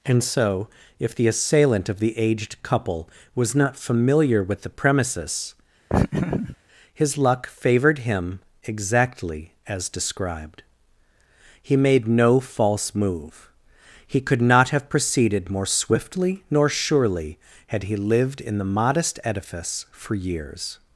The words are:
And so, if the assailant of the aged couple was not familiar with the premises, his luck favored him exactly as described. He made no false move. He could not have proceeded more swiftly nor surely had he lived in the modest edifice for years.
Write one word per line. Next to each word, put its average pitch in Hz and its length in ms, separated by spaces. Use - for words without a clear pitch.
And 123 180
so, 104 440
if 120 160
the 117 120
assailant 117 600
of 98 100
the 110 180
aged 110 460
couple 90 460
was 120 180
not 139 240
familiar 123 640
with 95 180
the - 80
premises, - 840
his 147 240
luck 127 320
favored 131 500
him 95 400
exactly 107 880
as 95 220
described. 82 720
He 139 140
made 135 320
no 117 320
false 104 540
move. 90 540
He 139 140
could 131 220
not 123 280
have 143 200
proceeded 104 600
more 98 160
swiftly - 840
nor 147 180
surely 92 720
had 107 160
he 104 120
lived 120 460
in 107 160
the 98 80
modest 123 580
edifice 98 680
for - 240
years. 90 680